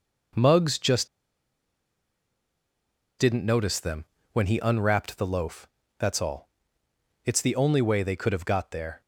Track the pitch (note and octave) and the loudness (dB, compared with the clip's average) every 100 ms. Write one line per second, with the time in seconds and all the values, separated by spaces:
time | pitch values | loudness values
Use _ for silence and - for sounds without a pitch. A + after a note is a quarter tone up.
0 | _ _ _ - B2+ E3+ D#3+ - - B2 | _ _ _ 2 4 4 2 0 0 0
1 | - _ _ _ _ _ _ _ _ _ | -2 _ _ _ _ _ _ _ _ _
2 | _ _ _ _ _ _ _ _ _ _ | _ _ _ _ _ _ _ _ _ _
3 | _ _ B2+ A#2 F#2+ A#2 G2+ - F2 D#2 | _ _ 0 2 0 0 0 -4 -6 -8
4 | - _ _ A#2 F#2+ A2+ A2+ A#2 G#2 G#2 | -12 _ _ -2 0 0 0 2 2 0
5 | - - F#2+ F#2 D#2+ - - _ _ _ | -2 -6 -4 -2 -4 -8 -20 _ _ _
6 | G#2 - D#2+ C#2+ _ _ _ _ _ _ | -4 -2 -4 -6 _ _ _ _ _ _
7 | _ _ - - B2+ A#2+ C#3+ D3 A2 G#2 | _ _ -4 -2 -2 0 2 2 2 2
8 | F#2+ F#2+ A2 F#2+ E2+ G2 - E2+ D#2+ - | 0 -2 -2 -2 -2 -2 -2 -10 -10 -10